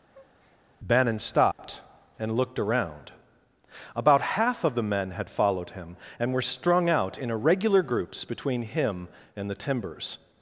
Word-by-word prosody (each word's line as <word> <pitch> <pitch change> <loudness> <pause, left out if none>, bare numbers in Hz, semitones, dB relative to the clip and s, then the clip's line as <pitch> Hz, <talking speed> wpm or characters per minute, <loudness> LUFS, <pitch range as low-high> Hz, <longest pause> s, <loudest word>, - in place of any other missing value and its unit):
Bannon 120 -2 +3
stopped - - +1 0.4
and 110 +1 -3
looked 130 0 -1
around. 100 -10 -2 0.8
About 145 -2 +6
half 235 -1 0
of 150 -6 +2
the 120 - 0
men 100 -3 -2
had - - -7
followed 95 -3 0
him, 90 -2 -13 0.2
and 120 +2 -1
were 130 - +1
strung 170 +8 +2
out 100 - +1
in 125 -3 -5
irregular 185 - +4
groups 120 - -3
between 125 -3 -3
him 100 -5 -2 0.3
and 100 0 -6
the 100 - -4
timbers. 135 0 -4
120 Hz, 145 wpm, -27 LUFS, 100-140 Hz, 0.8 s, About